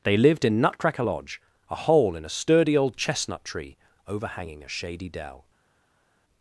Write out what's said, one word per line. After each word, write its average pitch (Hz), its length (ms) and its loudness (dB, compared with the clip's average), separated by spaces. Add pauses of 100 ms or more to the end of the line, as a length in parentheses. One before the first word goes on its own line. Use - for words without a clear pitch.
They 101 140 4
lived 147 280 6
in 107 140 2
Nutcracker 151 440 0
Lodge, 82 400 -4 (280)
a 82 60 -6
hole 127 400 4
in 78 100 -10
a 80 40 -12
sturdy 160 480 2
old 135 200 0
chestnut - 460 -6
tree 71 340 -12 (300)
overhanging 92 560 -8
a 69 60 -18
shady 87 400 -10
dell. 73 360 -14 (960)